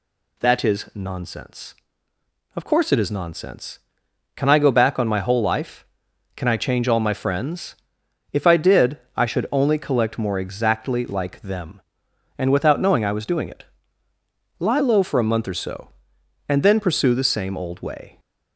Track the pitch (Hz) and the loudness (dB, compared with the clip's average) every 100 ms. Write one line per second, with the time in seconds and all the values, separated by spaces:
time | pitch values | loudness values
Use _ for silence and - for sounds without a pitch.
0 | _ _ _ _ 120 123 113 101 - 101 | _ _ _ _ 0 2 0 0 -4 -8
1 | 95 92 90 73 - - - - _ _ | -6 -6 -8 -12 -16 -18 -20 -20 _ _
2 | _ _ _ _ _ - - 311 311 127 | _ _ _ _ _ -14 0 0 2 0
3 | 98 104 85 82 - 55 - - _ _ | 0 -4 -6 -8 -12 -12 -16 -18 _ _
4 | _ _ _ - 139 151 143 123 127 135 | _ _ _ -4 2 6 6 6 2 2
5 | 117 104 95 123 98 104 165 - _ _ | 0 0 2 2 2 0 -4 -14 _ _
6 | _ _ _ - 127 113 - 123 120 117 | _ _ _ -4 -2 0 0 0 2 0
7 | 107 104 104 92 131 175 - - _ _ | 0 -2 -4 -4 -6 -8 -12 -20 _ _
8 | _ _ _ 147 175 170 170 190 127 147 | _ _ _ 2 4 4 6 4 4 0
9 | _ - 120 - - 139 143 151 - 127 | _ -4 -2 -2 -2 0 2 0 0 0
10 | 110 - 107 95 95 98 110 110 - 123 | 0 -2 -2 -2 -6 -2 0 0 -2 -4
11 | 120 98 92 - 98 92 82 98 _ _ | -2 -4 -6 -10 -8 -8 -8 -16 _ _
12 | _ _ _ - 131 139 156 151 185 143 | _ _ _ -4 0 2 4 4 2 2
13 | 104 104 104 170 87 - - _ _ _ | 0 -2 -2 -4 -4 -12 -20 _ _ _
14 | _ _ _ _ _ _ 185 277 262 214 | _ _ _ _ _ _ -2 0 2 2
15 | 185 131 110 113 101 87 - - - _ | 2 0 2 0 -2 -8 -8 -10 -14 _
16 | _ _ _ _ - 143 190 214 196 - | _ _ _ _ -2 2 4 2 0 2
17 | 135 123 131 - 95 90 87 87 85 - | 2 2 0 -2 -4 -4 -6 -6 -8 -10
18 | - _ _ _ _ | -14 _ _ _ _